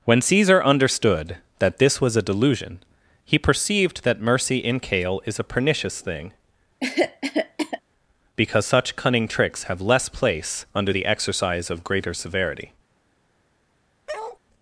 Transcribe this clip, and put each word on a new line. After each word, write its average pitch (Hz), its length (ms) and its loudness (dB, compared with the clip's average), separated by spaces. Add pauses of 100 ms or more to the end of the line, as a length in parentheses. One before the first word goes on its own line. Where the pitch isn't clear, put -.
When 117 160 6
Caesar 190 440 4
understood 113 720 2 (220)
that 95 180 2
this 139 240 4
was 117 160 0
a 104 60 2
delusion, 104 580 -2 (420)
he - 140 2
perceived 185 680 0
that 120 160 2
mercy 123 380 0
in 120 220 -2
kale 92 460 -2
is 110 120 -6
a 117 60 -6
pernicious - 580 -2
thing, 85 300 -8 (2000)
because 107 300 2
such - 320 0
cunning 120 320 0
tricks - 380 -2
have 90 160 -6
less 120 280 2
place - 640 -4
under 98 200 0
the 95 120 0
exercise 92 680 -2
of 85 140 -6
greater 92 300 -4
severity. 87 600 -6 (1900)